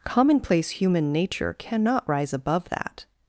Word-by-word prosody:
Commonplace 245 Hz, -, +3 dB
human 175 Hz, -6 st, +1 dB
nature 170 Hz, +5 st, -2 dB
cannot 230 Hz, -2 st, -1 dB
rise 145 Hz, -1 st, -1 dB
above 150 Hz, +7 st, -2 dB
that. -, -, -7 dB
175 Hz, 130 wpm, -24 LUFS, 150-225 Hz, -, Commonplace